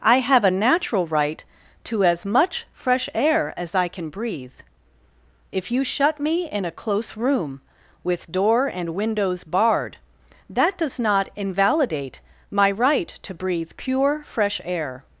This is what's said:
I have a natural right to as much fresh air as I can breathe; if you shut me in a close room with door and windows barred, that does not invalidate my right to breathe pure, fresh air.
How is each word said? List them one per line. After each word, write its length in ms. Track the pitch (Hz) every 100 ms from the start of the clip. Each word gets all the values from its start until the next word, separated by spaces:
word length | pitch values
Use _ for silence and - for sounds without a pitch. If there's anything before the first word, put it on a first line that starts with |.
I 180 | 214 254
have 220 | 240 262
a 80 | 202
natural 540 | 185 220 349 - 208
right 400 | 165 156 147 - - _ - _
to 200 | - 220
as 220 | 185 170
much 400 | 196 233 339 - -
fresh 360 | - 254 254 -
air 400 | - 294 254 147
as 200 | - 175
I 120 | 190 180
can 220 | - 160
breathe; 440 | 190 233 165 127 - - _ _ _ _ _ _ _ _
if 180 | 190 -
you 140 | 240
shut 360 | 269 - 285 311
me 300 | 294 330 359
in 160 | 208
a 60 | 180
close 440 | - - 202 233
room 460 | 214 247 262 151 131 _ _ _ _
with 280 | 180 175 -
door 340 | 180 208 226
and 300 | 269 180 170
windows 480 | 165 220 214 196 180
barred, 540 | - 175 226 170 117 - _ _ _ - -
that 260 | 196 330
does 220 | - 302 -
not 320 | 226 202 196
invalidate 840 | - 196 185 196 311 254 147 135 - _ - _
my 220 | 202 196
right 380 | 202 254 285 170
to 260 | - -
breathe 380 | 170 185 170 165 -
pure, 460 | - 262 277 302
fresh 340 | 294 - 202 -
air. 400 | 180 175 147 127 _ _